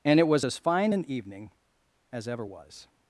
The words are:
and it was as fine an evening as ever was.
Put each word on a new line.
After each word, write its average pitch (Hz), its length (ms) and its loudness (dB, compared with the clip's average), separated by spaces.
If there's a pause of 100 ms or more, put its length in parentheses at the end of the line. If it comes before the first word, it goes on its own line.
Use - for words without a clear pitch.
and 151 160 6
it 165 80 6
was 147 180 4
as 123 140 -4
fine 190 360 0
an 190 160 -2
evening 101 440 -10 (600)
as 117 160 -8
ever 120 180 -6
was. 85 440 -16 (220)